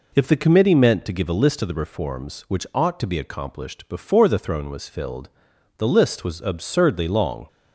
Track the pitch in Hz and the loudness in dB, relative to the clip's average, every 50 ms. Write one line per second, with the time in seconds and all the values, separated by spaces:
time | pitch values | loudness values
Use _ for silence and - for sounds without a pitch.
0 | _ _ _ 147 131 - 160 - - 160 165 185 196 202 175 143 127 120 110 87 | _ _ _ 0 2 2 0 2 4 6 6 6 6 6 6 6 6 6 4 2
1 | - - 95 87 90 82 85 95 131 151 - - - 85 80 80 76 - - - | -2 -6 -4 -4 -2 -2 0 2 2 2 0 0 -6 -6 -4 -6 -6 -8 -6 -8
2 | 82 71 65 64 67 71 - - - _ 98 92 - - - 127 156 180 175 - | -6 -6 -6 -8 -10 -12 -14 -18 -8 _ -6 -6 -6 -4 -4 -2 -2 -2 -2 -4
3 | 117 95 87 78 71 _ - - 71 67 _ 71 67 64 - - - _ 92 87 | -6 -4 -4 -6 -6 _ -10 -10 -10 -10 _ -10 -12 -12 -12 -18 -12 _ -12 -12
4 | - - 190 220 233 175 110 90 - - 85 76 71 71 71 67 - - _ 82 | -4 0 4 4 4 4 2 0 -2 -4 -4 -4 -4 -8 -10 -12 -14 -12 _ -8
5 | 71 67 64 65 65 - _ _ _ _ _ _ _ _ _ _ 110 117 160 226 | -8 -8 -8 -10 -14 -16 _ _ _ _ _ _ _ _ _ _ -2 2 4 4
6 | 202 - - - - 92 82 85 - 104 87 80 - - - 175 180 151 98 85 | 2 2 -2 -6 -6 -6 -6 -4 -6 -6 -6 -6 -10 -4 0 2 2 2 2 0
7 | 85 80 98 110 95 69 58 55 55 _ _ _ _ _ | -4 -2 0 0 -2 -2 -4 -10 -14 _ _ _ _ _